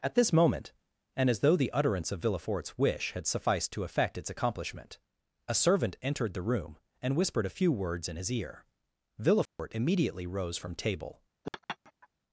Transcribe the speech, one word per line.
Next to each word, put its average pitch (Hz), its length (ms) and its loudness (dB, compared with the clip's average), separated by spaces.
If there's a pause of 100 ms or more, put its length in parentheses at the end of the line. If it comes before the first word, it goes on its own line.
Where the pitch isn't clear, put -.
At 135 120 -4
this 247 180 6
moment, 156 400 4 (420)
and 131 140 2
as 113 120 0
though 151 140 6
the 147 160 0
utterance 117 400 0
of 90 100 -6
Villefort's 98 540 -2
wish 117 360 0
had 85 160 -6
sufficed - 460 0
to 104 100 -4
effect 104 340 -2
its 87 140 -8
accomplishment, - 680 -6 (500)
a - 80 -2
servant 165 460 2
entered 131 320 -2
the 92 80 -4
room, 87 360 -2 (260)
and 131 120 0
whispered 139 300 0
a 95 100 -4
few 180 160 2
words 87 380 -2
in 82 60 -6
his 85 160 -4
ear. 101 340 -6 (540)
Villefort 139 540 0
immediately 120 540 0
rose 90 300 -4
from 87 180 -8
table - 460 -4 (1120)